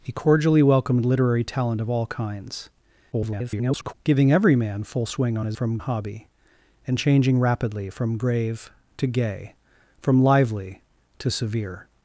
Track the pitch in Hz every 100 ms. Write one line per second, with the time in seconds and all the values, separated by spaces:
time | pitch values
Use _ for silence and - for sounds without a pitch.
0 | - - 156 156 156 156 139 135 - 123
1 | 120 127 123 117 117 135 120 110 113 120
2 | 117 - 110 101 98 - - _ _ _
3 | _ 117 107 104 120 104 123 139 - -
4 | - 139 139 160 208 131 110 101 104 127
5 | 117 - 123 110 110 107 117 113 139 113
6 | 104 107 _ _ _ _ _ _ - 123
7 | 147 139 131 127 123 120 113 107 98 -
8 | 117 113 123 120 113 113 - _ _ -
9 | 131 120 117 95 95 _ _ _ _ _
10 | - 131 131 139 127 107 92 95 _ _
11 | _ _ 131 - 110 113 101 90 - _